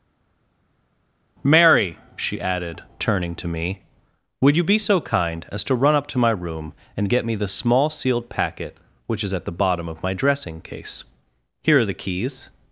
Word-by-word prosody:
Mary," 155 Hz, -, +6 dB, 0.2 s
she -, -, -3 dB
added, 90 Hz, -3 st, -4 dB, 0.2 s
turning 90 Hz, -4 st, -1 dB
to 85 Hz, -, -6 dB
me, 85 Hz, +3 st, -4 dB, 0.6 s
"would 140 Hz, +3 st, +6 dB
you 175 Hz, -, +3 dB
be 205 Hz, +5 st, +4 dB
so 205 Hz, -3 st, +4 dB
kind 85 Hz, -, -2 dB
as 105 Hz, -, -1 dB
to 130 Hz, -, +1 dB
run 145 Hz, +5 st, +4 dB
up 145 Hz, -1 st, +1 dB
to 135 Hz, -, -4 dB
my 115 Hz, -2 st, +4 dB
room 80 Hz, -5 st, -6 dB, 0.2 s
and 100 Hz, 0 st, -1 dB
get 125 Hz, -1 st, +2 dB
me 115 Hz, -1 st, -2 dB
the 105 Hz, -1 st, -2 dB
small 125 Hz, +8 st, +3 dB
sealed 125 Hz, -5 st, 0 dB
packet -, -, -4 dB, 0.3 s
which 110 Hz, -2 st, -2 dB
is 100 Hz, -, -3 dB
at 90 Hz, -3 st, -4 dB
the -, -, -4 dB
bottom 90 Hz, -2 st, -1 dB
of 80 Hz, 0 st, -10 dB
my 95 Hz, +1 st, -1 dB
dressing 135 Hz, -, -1 dB
case? -, -, -6 dB, 0.6 s
Here -, -, +5 dB
are -, -, +3 dB
the -, -, -3 dB
keys." 120 Hz, +8 st, -5 dB
105 Hz, 180 wpm, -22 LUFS, 90-135 Hz, 0.6 s, Mary